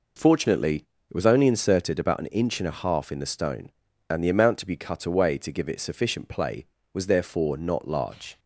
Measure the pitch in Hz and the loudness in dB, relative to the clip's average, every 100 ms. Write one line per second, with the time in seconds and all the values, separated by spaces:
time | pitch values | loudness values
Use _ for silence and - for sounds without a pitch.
0 | _ - 156 160 - 80 76 76 _ _ | _ 2 4 4 2 2 0 -2 _ _
1 | _ 87 104 127 135 113 - 92 - 76 | _ 2 4 6 4 4 2 2 2 -2
2 | 80 - 76 104 120 - 87 - 92 80 | -2 -2 -4 -2 -2 -2 -6 -4 -2 -2
3 | - 71 71 - 78 58 50 _ _ _ | -2 -8 -8 -4 -4 -4 -12 _ _ _
4 | _ 80 87 98 117 98 98 85 - 85 | _ 0 2 4 4 2 -6 -8 -6 -6
5 | 87 90 90 69 - 76 73 - - - | -2 2 2 0 -6 -6 -6 -6 -8 -4
6 | 120 - - - 71 55 - _ _ 98 | -4 -4 -8 -6 -6 -6 -14 _ _ -8
7 | 92 92 85 87 78 71 85 80 - 76 | 2 2 2 -2 -2 -2 -2 -4 -2 -4
8 | 57 - - - | -4 -8 -18 -18